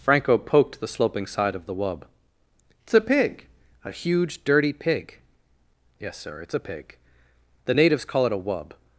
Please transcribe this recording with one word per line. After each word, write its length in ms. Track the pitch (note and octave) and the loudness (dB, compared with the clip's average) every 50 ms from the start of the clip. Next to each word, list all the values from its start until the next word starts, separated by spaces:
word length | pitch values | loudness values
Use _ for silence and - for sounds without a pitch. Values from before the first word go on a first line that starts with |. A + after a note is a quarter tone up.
Franco 340 | - - C#3 C#3+ - - B2 A2 | 4 2 2 2 4 2 2 2
poked 420 | - - - D3 C3 - - - | 2 4 4 4 4 4 -2 -12
the 60 | A2+ | -12
sloping 400 | - - - A#2+ G#2+ - G#2 G2 | -12 -2 -2 -2 0 0 -4 -8
side 260 | - - - G2+ G2+ F#2+ | -6 -2 0 0 0 -2
of 140 | F#2 E2 | -6 -10
the 80 | F2+ F#2 | -8 -6
wub. 300 | F#2 G2+ F#2+ F2 D2 - - _ _ _ _ _ _ _ _ _ _ _ _ _ _ | -4 -4 -4 -6 -8 -12 -20 _ _ _ _ _ _ _ _ _ _ _ _ _ _
"It's 120 | _ - - | _ 2 2
a 80 | A3+ | 2
pig! 440 | G#3+ A3+ C4+ D4 G#3 - - - - - _ _ _ _ _ _ _ | 4 4 2 2 2 0 -4 -10 -20 -20 _ _ _ _ _ _ _
A 60 | G2 | -14
huge 520 | F#2+ - - F3 F3 F3 F3 D#3 - - _ | -14 -6 -4 0 0 0 0 -2 -6 -6 _
dirty 300 | C#3+ C#3+ D3+ D3 D3 C#3+ | 2 4 4 4 2 -4
pig!" 460 | - - E3 D#3+ G#2 - - - - _ _ _ _ _ _ _ _ _ _ _ _ _ _ _ _ | -2 -2 -2 -2 -2 -4 -12 -20 -20 _ _ _ _ _ _ _ _ _ _ _ _ _ _ _ _
"Yes 180 | G#2+ F#2+ - | -12 -12 -12
sir, 240 | - - F2 D2+ D2+ | -12 -14 -14 -12 -12
it's 140 | E2+ - - | -10 -6 -6
a 40 | C3+ | -6
pig. 380 | - - F2 D2+ - - - _ _ _ _ _ _ _ _ _ _ _ _ _ _ | -6 -8 -12 -12 -12 -18 -20 _ _ _ _ _ _ _ _ _ _ _ _ _ _
The 100 | - B2+ | 0 2
natives 320 | C#3 D#3 E3 D3 C3 - | 4 4 4 4 0 -2
call 200 | - - C3+ B2+ | -2 0 0 2
it 60 | A#2 | 2
a 60 | G#2+ G2 | 0 -2
wub." 340 | F#2 G2+ G2 E2+ D2+ - - _ _ _ _ | -4 -4 -6 -6 -6 -12 -20 _ _ _ _